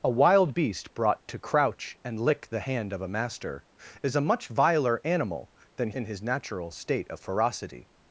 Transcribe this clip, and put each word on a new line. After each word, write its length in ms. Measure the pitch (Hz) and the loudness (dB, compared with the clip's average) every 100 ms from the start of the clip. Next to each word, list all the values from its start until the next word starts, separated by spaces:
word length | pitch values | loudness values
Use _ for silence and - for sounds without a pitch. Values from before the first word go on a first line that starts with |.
A 60 | 139 | 0
wild 460 | 117 156 196 175 | 4 6 8 6
beast 400 | 127 135 95 - | 2 0 -2 -10
brought 320 | - 110 - - | 0 0 0 -4
to 100 | 104 | -12
crouch 580 | - 147 135 - - - | 0 2 2 0 -14 -10
and 160 | 127 113 | -8 0
lick 280 | 123 143 - | 0 0 -2
the 120 | 110 | -6
hand 340 | 135 127 104 | -2 -4 -2
of 80 | 95 | -6
a 60 | 92 | -4
master, 580 | 104 120 - 87 71 _ _ - - | -4 -4 -6 -8 -8 _ _ -20 -6
is 140 | 135 | -2
a 60 | 143 | 0
much 260 | 151 240 - | 0 -2 -2
viler 540 | 117 151 160 127 117 | 2 4 4 2 0
animal 480 | 156 175 113 78 - _ _ | 0 0 -2 -4 -10 _ _
than 160 | - 113 | -6 -4
in 160 | 127 107 | -4 -6
his 160 | 101 | -6
natural 480 | 110 135 - 98 85 | -4 -4 -4 -6 -8
state 400 | - - 131 - | -10 -4 -4 -4
of 80 | 82 | -10
ferocity. 680 | - 95 120 - 92 64 - _ _ | -4 0 0 -2 -10 -12 -20 _ _